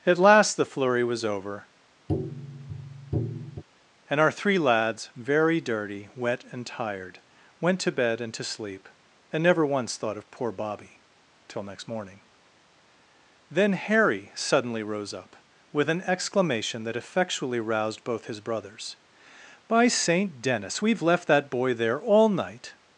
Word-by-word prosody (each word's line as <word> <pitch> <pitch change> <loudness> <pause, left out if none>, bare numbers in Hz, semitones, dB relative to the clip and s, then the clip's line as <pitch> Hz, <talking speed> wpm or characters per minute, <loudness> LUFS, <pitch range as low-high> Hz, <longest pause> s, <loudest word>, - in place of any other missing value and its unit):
At 180 -1 +5
last 205 +2 +8
the - - +2
flurry 125 -3 0
was 120 -1 -2
over, 100 -1 -6 2.4
and 145 +1 0
our 155 0 +7
three 200 +5 +1
lads, 110 -7 +1
very 155 +6 +2
dirty, 105 -6 -6
wet, 120 0 -3
and 125 -2 -10
tired, 95 -7 -8 0.4
went 180 +2 +1
to 180 0 0
bed 115 -5 0
and 115 -1 -7
to - - -7
sleep, 100 -4 -8 0.4
and 155 - -1
never 170 -3 +5
once 135 -6 -2
thought 105 -1 -6
of 105 - -17
poor 120 -4 -6
Bobby, 105 +1 -10 0.5
till - - -9
next 100 +2 -14
morning. 105 -4 -10 1.3
Then 195 +6 +3
Harry 200 - +2
suddenly 115 -4 0
rose 105 -1 -7
up, - - -15 0.4
with 150 +1 +1
an 165 +3 -1
exclamation 170 - -1
that 115 +1 -6
effectually 140 -2 -2
roused 110 -1 -3
both 115 -4 -5
his 120 -5 -9
brothers. 110 0 -8 0.7
"By 230 +2 +5
Saint 175 - +2
Dennis, 120 - -2
we've 220 -3 +1
left 175 +1 +3
that 145 -2 +4
boy 125 0 0
there 115 -1 -1
all 220 -1 +6
night!" 190 -6 -5
125 Hz, 145 wpm, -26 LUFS, 110-170 Hz, 2.4 s, last